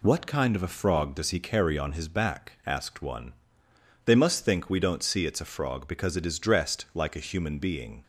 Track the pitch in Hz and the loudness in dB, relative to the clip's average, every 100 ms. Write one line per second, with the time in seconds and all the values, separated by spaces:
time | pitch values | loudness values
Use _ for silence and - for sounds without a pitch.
0 | 101 160 - 147 127 101 90 - 101 82 | 4 4 2 2 2 2 -2 0 4 4
1 | 73 71 76 87 - 110 85 73 71 80 | 2 -2 -4 -4 -2 2 2 2 -2 -4
2 | 80 92 107 - - - - 71 - - | -4 -2 -2 -4 -14 -12 -4 -4 -4 -10
3 | 69 58 60 - _ _ _ _ _ _ | -8 -8 -12 -18 _ _ _ _ _ _
4 | - 117 165 - - 90 - 95 92 87 | 6 6 6 2 0 0 0 0 2 0
5 | - 98 80 - 82 - 69 67 67 90 | -2 0 0 -4 -10 -6 -4 -4 -8 -4
6 | 95 85 85 78 110 101 76 - - 85 | -2 -2 -4 -2 2 2 2 -6 -6 -4
7 | 78 76 - 95 80 73 92 76 57 55 | -4 -4 -6 -4 -4 -2 -4 -4 -8 -14